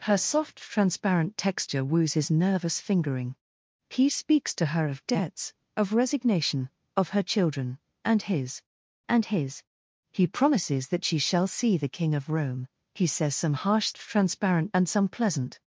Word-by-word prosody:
Her 205 Hz, -2 st, +4 dB
soft 300 Hz, +10 st, 0 dB
transparent 185 Hz, -2 st, 0 dB
texture 145 Hz, -8 st, -1 dB
woos 160 Hz, +1 st, +2 dB
his 155 Hz, -1 st, 0 dB
nervous 170 Hz, +1 st, +2 dB
fingering. 135 Hz, -10 st, -1 dB, 0.5 s
He 260 Hz, +2 st, +3 dB
speaks 300 Hz, 0 st, +1 dB
to 170 Hz, -, +1 dB
her 160 Hz, +1 st, 0 dB
of 140 Hz, -1 st, -7 dB
debts, 245 Hz, -, -2 dB, 0.2 s
of 210 Hz, -1 st, 0 dB
resignation; 225 Hz, -, +1 dB, 0.3 s
of 190 Hz, -4 st, +2 dB
her 205 Hz, +2 st, +1 dB
children, 145 Hz, -, -1 dB, 0.3 s
and 225 Hz, -2 st, +2 dB
his 135 Hz, -10 st, -3 dB, 0.4 s
and 235 Hz, -2 st, +3 dB
his; 145 Hz, -10 st, -3 dB, 0.5 s
he 180 Hz, -2 st, +3 dB
promises 185 Hz, -, +1 dB
that 175 Hz, 0 st, -2 dB
she 165 Hz, -, +2 dB
shall 175 Hz, +6 st, +2 dB
see 205 Hz, -1 st, +1 dB
the 140 Hz, -3 st, -5 dB
King 160 Hz, -3 st, 0 dB
of 145 Hz, 0 st, -3 dB
Rome; 135 Hz, -5 st, -3 dB, 0.3 s
he 180 Hz, -5 st, +1 dB
says 145 Hz, -1 st, 0 dB
some 155 Hz, +1 st, 0 dB
harsh 205 Hz, +9 st, +2 dB
transparent 185 Hz, -2 st, 0 dB
and 185 Hz, -1 st, +3 dB
some 200 Hz, +3 st, +3 dB
pleasant. 180 Hz, -, -2 dB
175 Hz, 155 wpm, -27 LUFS, 145-205 Hz, 0.5 s, Her